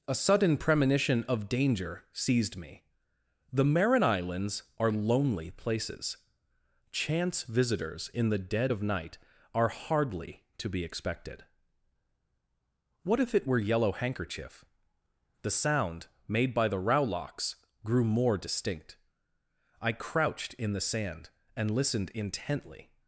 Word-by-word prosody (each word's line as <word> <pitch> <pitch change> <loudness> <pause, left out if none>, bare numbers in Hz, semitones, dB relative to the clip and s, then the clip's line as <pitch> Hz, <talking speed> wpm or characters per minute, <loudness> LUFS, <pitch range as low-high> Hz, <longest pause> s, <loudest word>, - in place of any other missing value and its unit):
A 135 - 0
sudden 195 -4 +5
premonition 140 -4 +4
of 110 -5 -2
danger 120 - 0
seized 115 -7 +1
me. 85 - -14 0.7
The 135 +1 +4
Marin 200 - +5
Islands 95 +1 0 0.2
are 115 0 +3
lonely 105 - +1
places; 110 +4 -4 0.7
chance 175 +3 0
visitors 110 -9 -1
in 120 -2 0
the 105 -1 +1
dead 110 +7 0
of 110 -5 -1
night 100 -6 -3 0.3
are 115 0 +4
hardly 135 - -3
to - - -4
be 90 -2 -3
expected. 80 - -7 1.6
What 220 +7 +2
if 245 -4 +1
it 200 - +4
were 120 -5 +1
Yellow 115 -3 +4
Handkerchief? 120 -5 -6 0.8
The - - -2
sound 135 - +1 0.2
made 120 +4 +1
by 115 -2 +4
the 100 -2 -2
rowlocks 110 -2 0 0.3
grew 120 +2 +3
more 115 0 +3
distinct. 85 - -5 0.8
I - - +1
crouched - - -1
in 110 -2 -3
the 100 -1 -1
sand 100 -8 -4 0.3
and 110 -1 -1
listened 115 -5 +1
intently. 110 +6 -6
115 Hz, 125 wpm, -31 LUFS, 100-135 Hz, 1.6 s, sudden